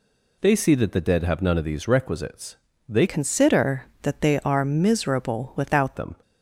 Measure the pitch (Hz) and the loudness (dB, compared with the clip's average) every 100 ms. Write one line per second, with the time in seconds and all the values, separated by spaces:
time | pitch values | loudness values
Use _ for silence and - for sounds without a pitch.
0 | _ _ _ _ 190 214 - 135 104 92 | _ _ _ _ 2 2 2 2 2 0
1 | 82 87 87 87 92 85 78 73 - 127 | 0 0 0 0 2 0 -2 -6 0 0
2 | - 78 71 - - - _ _ - 110 | 0 -8 -8 -12 -20 -20 _ _ -4 0
3 | 151 - 143 - 294 208 131 135 - _ | 0 -2 -4 2 4 4 0 -4 -10 _
4 | 143 - 151 143 147 139 139 151 190 226 | -6 -2 0 0 0 0 0 0 2 0
5 | - 131 127 113 127 - 139 147 135 - | -2 -4 -4 -6 -6 -6 0 0 0 -6
6 | - 85 _ _ | -12 -12 _ _